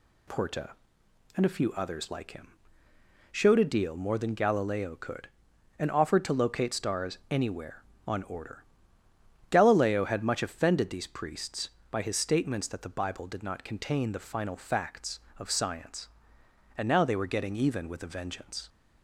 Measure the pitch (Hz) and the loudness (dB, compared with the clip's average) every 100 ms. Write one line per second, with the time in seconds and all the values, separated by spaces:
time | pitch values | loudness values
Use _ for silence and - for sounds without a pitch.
0 | _ _ _ - 92 - - - _ _ | _ _ _ -4 -4 -6 -10 -18 _ _
1 | _ _ _ - 190 - 120 - 92 80 | _ _ _ 0 0 2 -2 0 -6 -6
2 | - 85 82 - - _ _ _ _ _ | -8 -10 -10 -16 -20 _ _ _ _ _
3 | _ _ _ - - 226 175 117 87 82 | _ _ _ 2 6 6 6 2 0 -2
4 | 98 110 113 107 104 104 98 104 92 82 | -2 0 -2 0 2 2 0 -2 -4 -8
5 | - - - _ _ _ _ - 151 147 | -10 -10 -14 _ _ _ _ -4 0 2
6 | 156 190 185 135 120 - 120 - 113 92 | 4 4 4 2 2 2 -2 -2 -2 -2
7 | 92 - - 139 120 85 78 - _ - | -4 -8 -4 0 0 -2 -10 -14 _ -14
8 | - 104 92 87 80 - - _ _ _ | -4 -4 -4 -10 -10 -16 -20 _ _ _
9 | _ _ - _ - 175 220 208 117 104 | _ _ -20 _ 4 8 10 8 6 4
10 | 95 110 110 117 110 - 160 170 101 92 | 2 0 2 0 -2 2 4 4 0 -4
11 | - - 78 - - - - _ _ 113 | -8 -8 -10 -8 -10 -8 -10 _ _ -4
12 | 107 101 - 156 180 113 - 98 98 - | -2 -4 0 0 0 -4 -4 -8 -8 -4
13 | 98 92 90 101 104 92 - 107 - 147 | -4 -4 -10 -8 -6 -8 -8 -8 -2 -2
14 | 120 98 - 113 104 90 - 113 92 - | -2 -4 -6 -6 -6 -8 -2 -2 -2 -10
15 | - - - - 98 - 101 82 - - | -12 -12 -16 -16 -6 -2 -2 -4 -12 -16
16 | - - _ - - _ _ - 110 170 | -16 -20 _ -20 -20 _ _ -6 0 2
17 | 147 101 95 110 98 104 139 110 82 85 | 2 0 0 -2 -2 0 0 0 -8 -10
18 | 87 90 90 - - - - _ _ _ | -10 -8 -8 -10 -12 -12 -14 _ _ _